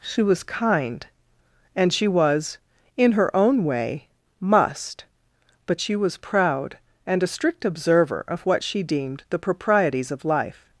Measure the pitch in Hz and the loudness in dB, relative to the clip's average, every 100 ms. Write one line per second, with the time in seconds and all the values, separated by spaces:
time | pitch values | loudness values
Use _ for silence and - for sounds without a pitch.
0 | - - 202 180 - - 226 175 123 120 | -4 0 2 0 -2 -4 0 0 -2 -8
1 | - _ _ _ _ _ _ 185 185 - | -14 _ _ _ _ _ _ 0 0 2
2 | 208 180 151 151 156 - _ _ _ - | 0 4 2 2 -2 -14 _ _ _ 2
3 | 247 214 190 190 214 269 156 120 117 151 | 4 4 2 4 4 4 0 0 -2 -6
4 | _ _ _ _ 185 208 147 - - - | _ _ _ _ 2 4 2 -2 -14 -16
5 | - _ _ _ _ _ - 175 - 208 | -20 _ _ _ _ _ -6 -4 -2 -2
6 | 190 - - 202 180 135 139 - _ _ | -2 -4 -2 2 2 0 -6 -14 _ _
7 | - 185 180 - 311 - 208 160 170 165 | -2 0 0 0 -2 -2 -6 -4 2 4
8 | 156 87 - 170 185 180 - 202 175 147 | 4 -2 -6 -6 0 0 -2 -6 -2 -4
9 | 135 139 _ 170 190 180 - 208 170 127 | -4 -10 _ -4 -4 -4 2 2 2 -2
10 | 127 139 156 151 - - _ _ | -4 -6 -2 -2 -2 -10 _ _